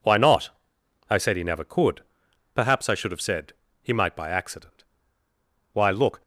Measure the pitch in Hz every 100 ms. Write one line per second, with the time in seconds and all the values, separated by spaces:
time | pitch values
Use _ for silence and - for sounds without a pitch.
0 | 110 104 139 90 - _ _ _ _ _
1 | _ 101 - 92 85 82 78 - 143 -
2 | _ _ _ _ _ - 117 131 - 101
3 | 101 87 - 87 73 _ _ _ - 117
4 | 90 - 80 90 - - - _ _ _
5 | _ _ _ _ _ _ _ 104 101 98
6 | 131 -